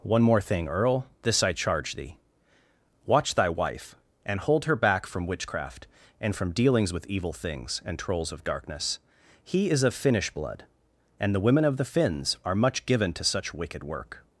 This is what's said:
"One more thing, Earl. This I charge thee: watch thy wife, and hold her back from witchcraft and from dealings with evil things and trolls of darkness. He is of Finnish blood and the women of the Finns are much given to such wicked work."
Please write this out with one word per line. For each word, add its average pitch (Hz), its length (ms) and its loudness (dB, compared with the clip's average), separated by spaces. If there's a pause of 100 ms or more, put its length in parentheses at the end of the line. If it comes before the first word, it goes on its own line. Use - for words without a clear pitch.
"One 113 200 4
more 113 180 6
thing, 87 260 -2
Earl. 123 380 0 (160)
This 113 220 2
I 95 100 0
charge 80 400 -2
thee: 71 240 -12 (880)
watch 139 300 2
thy 95 140 4
wife, 82 440 -4 (320)
and 101 140 -2
hold 147 260 2
her 156 100 2
back 101 300 2
from 90 220 -6
witchcraft 82 580 -8 (340)
and 107 160 -2
from 90 180 -2
dealings 117 380 4
with 85 140 -6
evil 90 280 -4
things 71 520 -8
and 85 140 -6
trolls 82 320 -4
of 78 120 -12
darkness. 76 540 -6 (460)
He 185 260 0
is 143 140 2
of 127 100 2
Finnish 117 380 0
blood 71 320 -8 (560)
and 101 160 0
the 98 100 0
women 143 200 6
of 139 120 2
the 135 80 -2
Finns 92 580 0
are 92 120 -2
much 120 320 0
given 107 260 2
to - 100 -10
such - 300 -2
wicked 80 300 -8
work." 71 420 -10 (160)